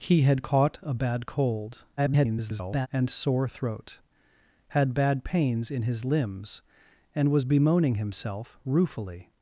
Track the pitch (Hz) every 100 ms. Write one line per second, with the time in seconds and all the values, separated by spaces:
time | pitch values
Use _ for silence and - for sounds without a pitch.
0 | - 175 139 135 - 139 143 - - 123
1 | 127 120 - - 131 110 107 - _ -
2 | 143 139 131 110 107 107 92 135 131 135
3 | 127 - 147 127 131 - 120 110 - -
4 | _ _ _ _ _ _ _ 147 139 127
5 | 139 139 - 180 139 117 117 135 113 113
6 | 127 151 113 95 107 - _ _ _ _
7 | _ 151 143 147 127 143 147 175 151 107
8 | 104 - 110 101 117 - 131 147 185 -
9 | 95 87 - _